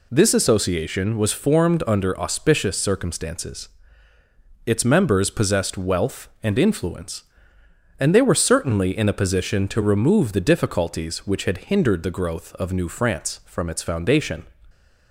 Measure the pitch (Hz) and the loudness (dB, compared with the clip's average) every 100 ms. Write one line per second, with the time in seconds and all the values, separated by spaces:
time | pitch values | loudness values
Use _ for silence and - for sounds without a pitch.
0 | _ 123 226 233 - 107 - 85 80 - | _ 2 4 4 4 2 2 -2 -2 -4
1 | 95 110 107 - 143 156 170 170 - 101 | -2 0 -2 0 0 2 2 0 0 0
2 | 95 85 87 - - 151 104 - - 95 | 0 -4 -6 -2 0 2 0 -4 -4 -4
3 | 87 - 80 80 - - - - - - | -4 -8 -10 -10 -12 -12 -18 -20 -20 -20
4 | - _ _ _ - - - 113 117 160 | -20 _ _ _ -20 -10 -4 0 4 4
5 | 180 95 98 - 98 101 - - 92 90 | 4 2 0 0 0 0 -2 -6 -2 0
6 | 120 - - _ 110 104 190 - 87 82 | 0 -4 -20 _ -2 2 2 0 -6 -8
7 | 82 - _ _ - _ _ _ _ - | -12 -16 _ _ -20 _ _ _ _ -2
8 | 139 208 262 156 - 277 135 104 92 104 | 4 4 4 2 4 2 4 2 0 2
9 | 104 95 98 92 - 101 95 - 104 101 | 0 2 0 0 0 -2 0 0 2 2
10 | 127 214 123 98 90 165 131 - 85 - | 4 2 2 0 2 2 2 -2 -4 -4
11 | 80 - - 95 - 87 - 202 139 90 | -8 -8 -4 -2 -2 -6 -2 0 2 0
12 | 90 87 87 82 - - 92 92 85 - | -2 -4 -4 -6 -12 -8 -4 -2 -4 -2
13 | 120 80 - - - - 85 80 - 82 | -2 -2 -8 -12 -12 -8 -6 -6 -6 -4
14 | 87 151 - 82 - _ - _ _ _ | 0 0 0 -10 -12 _ -20 _ _ _
15 | _ | _